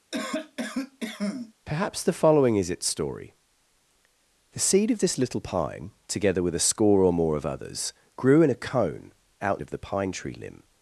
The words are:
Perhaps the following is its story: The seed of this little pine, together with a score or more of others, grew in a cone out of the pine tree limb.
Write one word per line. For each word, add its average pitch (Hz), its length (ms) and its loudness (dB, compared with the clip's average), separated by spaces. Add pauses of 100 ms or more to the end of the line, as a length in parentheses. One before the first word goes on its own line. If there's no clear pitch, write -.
(1600)
Perhaps 165 380 -4
the 190 100 2
following 147 440 4
is 92 120 0
its - 180 -6
story: 62 460 -6 (1200)
The - 80 -12
seed 214 300 2
of 220 80 0
this - 180 0
little 123 240 -2
pine, 69 520 -6 (160)
together 92 340 0
with 87 120 0
a 82 60 -4
score 101 420 4
or 92 100 6
more 82 260 2
of 73 80 -6
others, - 480 -8 (220)
grew 143 260 6
in 147 80 6
a 120 40 0
cone 69 600 -4 (260)
out 101 220 -2
of - 120 -10
the - 80 -8
pine 98 320 -4
tree 65 240 -10
limb. 50 260 -16 (200)